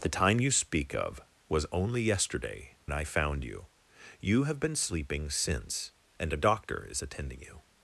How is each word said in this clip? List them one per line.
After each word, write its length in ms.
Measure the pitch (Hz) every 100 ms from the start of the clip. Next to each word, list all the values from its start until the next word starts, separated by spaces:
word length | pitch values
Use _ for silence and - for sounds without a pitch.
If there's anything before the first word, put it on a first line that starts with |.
The 80 | -
time 320 | - 92 117
you 80 | 135
speak 460 | - - 80 69
of 260 | 55 50 - - _ _
was 200 | 78 -
only 300 | 90 101 120
yesterday, 760 | 110 95 - - 58 50 - - -
I 140 | 73
found 400 | 76 82 73 71
you. 220 | 58 50 - _ _ - - -
You 260 | 92 117
have 140 | 143 143
been 180 | 156 156
sleeping 520 | - 85 73 73 76
since, 640 | - - 62 - - - _ _ _
and 140 | 82
a 60 | 78
doctor 500 | 107 101 - - 50
is 120 | -
attending 380 | - - 69 65
you." 240 | - - _ _